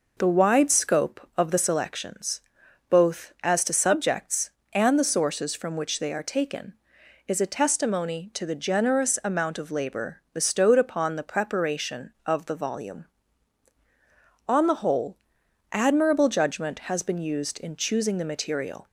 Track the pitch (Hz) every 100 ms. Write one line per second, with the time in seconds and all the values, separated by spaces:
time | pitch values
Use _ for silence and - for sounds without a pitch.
0 | _ _ 185 175 196 247 285 - - 160
1 | 143 - - - 165 175 - 156 123 -
2 | - - - - _ _ - _ _ 180
3 | 170 165 - _ 175 180 - 165 180 311
4 | 214 - _ - - _ _ 196 226 285
5 | 277 185 151 - 151 - 170 160 151 -
6 | 151 156 151 269 277 - - - _ _
7 | - _ - 190 190 - 294 - 254 190
8 | 170 165 190 - 165 151 190 190 233 262
9 | 262 - 202 180 160 160 156 151 135 -
10 | 113 - _ 165 - - 196 254 254 175
11 | 160 160 147 196 214 196 165 147 - 127
12 | 131 _ - 160 - 160 139 139 104 92
13 | 165 _ _ _ _ _ _ _ _ _
14 | _ _ _ _ - 262 330 311 190 139
15 | 123 - _ _ _ _ _ 208 254 294
16 | 311 294 277 185 151 - 156 - - 185
17 | - 175 160 147 143 - 165 156 - 220
18 | 214 190 160 151 - 147 123 - -